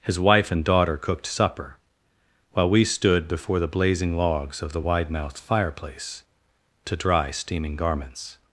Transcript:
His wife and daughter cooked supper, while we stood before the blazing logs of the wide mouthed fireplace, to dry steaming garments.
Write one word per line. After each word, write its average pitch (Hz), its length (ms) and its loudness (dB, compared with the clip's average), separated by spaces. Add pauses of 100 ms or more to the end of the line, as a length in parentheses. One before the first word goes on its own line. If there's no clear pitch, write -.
His 90 160 -2
wife 101 320 6
and 82 140 0
daughter 87 320 4
cooked - 300 -4
supper, 71 500 -2 (760)
while 90 140 2
we 107 160 6
stood 90 440 2
before 87 320 -2
the 85 80 0
blazing 90 500 0
logs 78 460 -2
of 78 100 -8
the 82 80 -2
wide 85 320 -2
mouthed 76 260 -6
fireplace, - 880 -4 (640)
to - 100 -4
dry 80 360 2
steaming 78 440 -6
garments. 78 640 -6 (140)